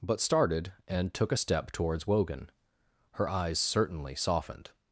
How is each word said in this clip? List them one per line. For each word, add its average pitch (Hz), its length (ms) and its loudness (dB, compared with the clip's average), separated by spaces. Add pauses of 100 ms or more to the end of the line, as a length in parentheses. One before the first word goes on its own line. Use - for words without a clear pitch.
But 107 160 0
started 92 540 2 (140)
and 92 260 0
took - 180 0
a - 60 2
step - 360 0
towards 82 360 -2
Wogan. 90 440 0 (600)
Her - 160 0
eyes 85 300 0
certainly 78 560 -2
softened. - 560 -4 (220)